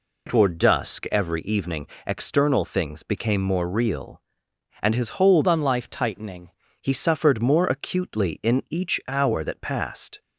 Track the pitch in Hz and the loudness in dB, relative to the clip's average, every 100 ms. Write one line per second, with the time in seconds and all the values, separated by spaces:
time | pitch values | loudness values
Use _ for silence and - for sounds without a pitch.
0 | _ _ - 120 101 85 110 73 - - | _ _ 0 4 4 4 2 2 -2 -6
1 | - 104 85 82 - 107 82 78 71 - | -2 -2 0 -4 -2 -4 -2 -6 -8 -12
2 | - 101 - 143 147 120 85 101 76 78 | -8 -6 -2 0 2 2 0 -2 -2 -6
3 | - 104 113 101 95 92 87 101 120 73 | -4 -4 0 0 0 0 0 -2 -2 -2
4 | 58 - _ _ _ _ _ _ 107 117 | -8 -16 _ _ _ _ _ _ -2 0
5 | 120 - 196 180 143 165 143 123 - - | -2 2 6 6 4 2 0 -2 -4 -4
6 | 120 101 104 90 87 _ _ _ - 131 | -4 -2 -10 -10 -16 _ _ _ -2 0
7 | - 156 151 113 120 156 185 - - 180 | 0 2 2 4 2 2 2 -2 -2 -4
8 | 180 110 92 - 110 127 - 170 180 - | -4 -2 -2 0 0 0 -2 -6 -4 -4
9 | - 139 139 85 78 - - 135 71 - | -4 -2 0 0 -4 -6 -6 -4 -4 -6
10 | - - _ | -8 -8 _